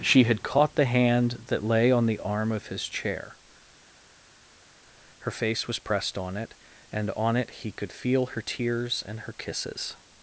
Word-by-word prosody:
She 130 -2 +9
had 115 -2 +2
caught 145 +3 +3
the 145 - +5
hand 120 -1 +4
that - - -1
lay 115 +3 +5
on 120 -2 +5
the 110 -1 0
arm 105 +2 -1
of 110 -2 -4
his - - -5
chair, - - -4 1.8
her - - -4
face 110 0 -1
was 120 - -1
pressed 100 -2 -2
on 95 0 -5
it, 110 +2 -7 0.4
and 105 -1 -2
on 115 +2 +2
it 125 -2 0
he 110 - -9
could 100 -3 -8
feel 130 0 +1
her 115 -3 -7
tears 120 +1 -1
and 110 +1 -8
her - - -10
kisses. - - -5
115 Hz, 175 wpm, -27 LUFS, 110-120 Hz, 1.8 s, She